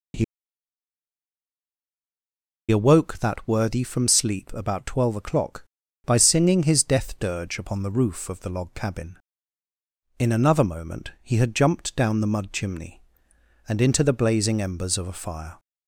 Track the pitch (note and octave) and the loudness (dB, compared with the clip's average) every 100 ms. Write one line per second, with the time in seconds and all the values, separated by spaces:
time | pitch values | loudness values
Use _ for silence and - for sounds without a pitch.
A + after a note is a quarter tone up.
0 | _ - A2+ _ _ _ _ _ _ _ | _ -6 -6 _ _ _ _ _ _ _
1 | _ _ _ _ _ _ _ _ _ _ | _ _ _ _ _ _ _ _ _ _
2 | _ _ _ _ _ _ - G#2+ A#2+ D#3+ | _ _ _ _ _ _ 0 2 6 6
3 | - - A#2 - - A2 A2+ A#2+ B2 - | 4 -4 -4 -4 -2 0 0 -2 -4 -2
4 | B2 - A2+ G2 - A2+ G#2 F#2+ - C3+ | 2 2 0 -4 -8 -8 -6 -6 -4 0
5 | B2 G#2 - D3+ E2+ - - _ _ _ | 0 -2 -2 -2 -2 -10 -20 _ _ _
6 | - A#2+ - D#3+ F3 F#3 D3+ D3 - C3+ | 0 4 4 4 4 4 2 2 2 0
7 | - - G2+ F2 F2 - F#2 G2+ G2 G#2+ | -2 -6 -6 -6 -8 -10 -8 -6 -2 0
8 | A#2+ - - F2+ G2+ F2+ F2+ - G#2 F2+ | 0 -2 -10 -10 -8 -8 -8 -8 -8 -8
9 | E2 F#2 _ _ _ _ _ _ _ _ | -12 -18 _ _ _ _ _ _ _ _
10 | _ _ A#2+ A2+ C#3 D#3 G#2+ D#2+ E2 - | _ _ 0 4 4 4 2 -2 -10 -12
11 | - - - A2+ B2 - C#3+ - - - | -12 -18 -2 0 2 4 2 2 -6 -2
12 | A2+ G#2+ G#2+ G#2+ G2 - G#2 F2 D#2+ - | 0 2 0 -2 -4 -6 -6 -6 -12 -18
13 | _ _ _ _ _ _ - G#2+ B2+ C3+ | _ _ _ _ _ _ -6 2 4 4
14 | C#3+ B2 A2+ A2+ G#2 A2 F#2+ F2 F#2 G2 | 2 4 2 2 2 0 -2 -6 -4 -4
15 | F2+ E2+ - D#2+ E2 - _ _ | -4 -10 -10 -10 -12 -18 _ _